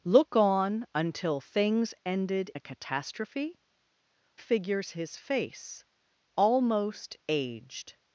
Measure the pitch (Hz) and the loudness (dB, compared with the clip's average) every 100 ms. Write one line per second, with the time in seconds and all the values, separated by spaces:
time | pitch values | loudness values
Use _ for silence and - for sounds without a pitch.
0 | 175 233 311 233 202 190 190 220 247 151 | 8 6 6 4 4 4 0 -4 -2 0
1 | 165 - 175 143 - 208 208 220 226 - | 0 -2 -2 -2 -2 0 2 2 0 -4
2 | 180 190 190 190 190 139 - - - 135 | -4 -2 -2 -4 -4 -10 -14 -14 -4 -4
3 | - - 220 277 302 359 _ _ _ _ | -4 -10 -8 -6 -8 -10 _ _ _ _
4 | _ _ _ - - 220 185 196 190 165 | _ _ _ -20 -2 0 0 -4 -4 -8
5 | 165 - - 269 147 - - - _ _ | -8 -10 -4 -2 -2 -8 -18 -20 _ _
6 | _ _ _ - 208 254 240 214 208 214 | _ _ _ 2 4 4 2 2 -2 -6
7 | - - - 151 127 117 131 - - _ | -16 -12 -2 -2 -2 -8 -14 -16 -16 _
8 | _ | _